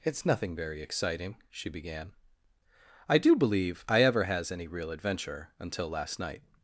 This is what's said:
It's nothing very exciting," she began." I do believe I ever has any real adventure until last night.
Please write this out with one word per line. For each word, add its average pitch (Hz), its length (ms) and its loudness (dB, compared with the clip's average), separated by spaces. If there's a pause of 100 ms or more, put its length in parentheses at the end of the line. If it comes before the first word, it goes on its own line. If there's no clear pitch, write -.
It's - 220 -4
nothing 110 300 2
very 78 260 -6
exciting," 87 560 -4 (120)
she - 200 -10
began." 80 440 -10 (960)
I 151 80 6
do 311 180 8
believe 101 520 2
I 113 160 6
ever 117 200 6
has 90 280 -2
any 87 160 -6
real 80 240 -6
adventure 80 680 -4
until 85 320 -6
last 78 300 -6
night. 82 220 -6 (220)